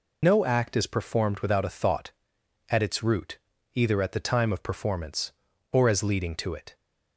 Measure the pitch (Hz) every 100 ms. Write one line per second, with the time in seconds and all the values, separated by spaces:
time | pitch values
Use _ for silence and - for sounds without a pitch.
0 | _ _ 165 214 180 120 117 117 - 113
1 | - 117 107 101 101 98 95 - 101 80
2 | - _ _ _ _ _ _ 113 104 -
3 | 113 104 - - _ _ _ 127 117 101
4 | 95 104 - 123 113 95 - 92 107 92
5 | 78 - - _ _ _ _ 131 123 98
6 | 104 98 87 80 95 80 - _ _ _
7 | _